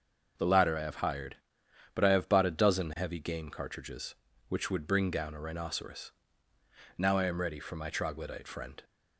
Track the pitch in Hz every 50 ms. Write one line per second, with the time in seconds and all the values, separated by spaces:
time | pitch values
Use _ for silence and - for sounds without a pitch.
0 | _ _ _ _ _ _ _ _ 90 90 92 95 92 82 80 78 78 76 - -
1 | - 82 73 71 67 67 - - _ _ _ _ _ _ _ - - - _ -
2 | 95 98 98 95 87 _ 104 95 92 90 80 - 107 104 92 95 87 80 78 -
3 | 92 - 87 85 78 - 82 82 78 76 - - 71 73 - 78 73 - 62 -
4 | - - - _ _ _ _ _ _ _ 95 92 - - 98 85 76 78 98 98
5 | 98 92 82 82 78 76 76 76 76 80 80 85 85 85 - - - - - -
6 | - - _ _ _ _ _ _ _ _ _ _ _ _ _ - - - - -
7 | 92 95 98 95 92 92 85 87 90 85 78 73 - - - 80 80 78 - -
8 | 90 78 76 78 78 71 67 - - - - - 60 64 65 - - _ _ _
9 | _ _ _